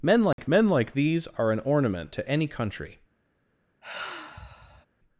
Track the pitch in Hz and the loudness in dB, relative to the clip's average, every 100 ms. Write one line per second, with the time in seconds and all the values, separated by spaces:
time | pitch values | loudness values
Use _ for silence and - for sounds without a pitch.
0 | 156 233 202 - - 180 220 151 110 139 | 4 4 4 0 2 4 4 2 2 0
1 | 147 165 - - 113 110 127 147 127 90 | 0 0 -2 -2 0 0 2 2 2 -2
2 | 76 - - 147 151 - 110 - 71 - | -6 -8 -2 -2 -2 -4 -6 -6 -14 -16
3 | _ _ _ _ _ _ _ _ - - | _ _ _ _ _ _ _ _ -16 -12
4 | - 320 302 - - - - - _ _ | -10 -12 -16 -20 -20 -20 -20 -20 _ _
5 | _ | _